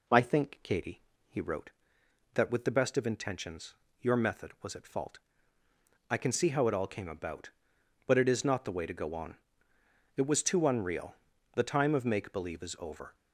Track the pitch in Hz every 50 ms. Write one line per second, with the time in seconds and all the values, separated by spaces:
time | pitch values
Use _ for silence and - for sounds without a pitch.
0 | _ _ 120 120 123 - - 151 139 - - _ _ - 104 85 - 80 - _
1 | _ _ _ _ _ _ - 107 80 78 80 - - - _ _ _ _ _ _
2 | _ _ _ _ _ _ _ - 113 - 120 117 - - 113 131 131 - - 139
3 | 113 117 110 - - 104 95 - - 87 80 80 - - - _ _ _ _ _
4 | - 123 123 123 113 107 98 - - - - _ - - - - - - - 98
5 | 76 - - - _ _ _ _ _ _ _ _ _ _ _ _ _ _ _ _
6 | _ _ 120 117 - 135 120 - 180 170 135 147 127 113 104 95 98 - - -
7 | 95 82 80 80 - 82 76 - - - _ _ _ _ _ _ _ _ _ _
8 | _ - 131 127 127 127 127 113 - 143 131 123 - - 90 90 82 82 90 82
9 | 82 78 82 80 80 78 - _ _ _ _ _ _ _ _ _ _ _ _ _
10 | _ _ _ - 135 143 151 139 - - - 185 160 143 127 117 98 90 85 71
11 | - - - _ _ _ _ _ _ _ _ 120 120 - - 143 139 151 156 135
12 | 120 120 110 101 98 - - 101 90 90 82 82 92 85 - - 87 80 76 -
13 | 69 - _ _ _ _